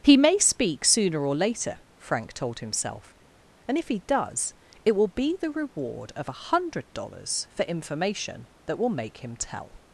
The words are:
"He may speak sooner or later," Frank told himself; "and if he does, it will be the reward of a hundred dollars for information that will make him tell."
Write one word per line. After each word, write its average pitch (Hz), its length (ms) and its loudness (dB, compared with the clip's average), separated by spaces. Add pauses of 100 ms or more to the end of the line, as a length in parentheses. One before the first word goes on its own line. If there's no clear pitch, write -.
"He 277 140 10
may 311 220 6
speak 190 440 2
sooner 170 420 4
or 139 100 0
later," 196 440 -2 (180)
Frank - 360 -4
told 120 260 -6
himself; 107 540 -6 (540)
"and 269 100 0
if 330 100 -2
he 220 120 -2
does, - 540 -2 (320)
it 214 100 6
will 208 120 4
be 285 340 -2
the 311 100 -2
reward 135 640 -6
of 143 120 -6
a 135 60 -8
hundred 339 600 -2
dollars - 600 -8
for - 100 -2
information 160 840 -4 (160)
that 151 120 -4
will 226 120 0
make 120 300 -6
him 120 180 -10
tell." - 420 -10 (160)